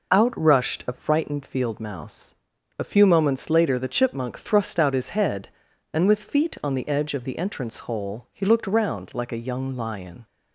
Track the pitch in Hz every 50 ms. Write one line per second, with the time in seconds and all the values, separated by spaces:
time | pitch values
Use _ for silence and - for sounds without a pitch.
0 | _ _ 185 196 226 247 - - 160 156 143 127 123 - - - - - 123 -
1 | - - 151 160 - - 147 147 139 _ - 131 123 117 107 - 110 107 101 85
2 | 73 - - - - - _ _ _ _ _ _ _ _ _ - 135 - - 202
3 | 208 190 170 165 156 147 135 - - - 160 165 170 147 131 123 123 123 - -
4 | 262 262 - 139 127 120 - - - - 214 208 196 - - - 156 139 127 131
5 | 120 - - 208 202 143 104 98 95 - _ _ _ _ _ _ _ _ - 160
6 | 175 202 214 208 - - - 277 311 339 - - - 143 135 131 - - 143 143
7 | 151 151 - 131 120 131 - - 175 208 - - 131 113 - - - - 117 107
8 | 101 98 101 117 - _ _ _ - 196 226 226 - 190 190 226 220 170 117 98
9 | 92 - - 120 120 120 120 113 117 127 123 127 131 135 131 123 113 113 110 98
10 | 90 90 87 123 113 _ _ _ _ _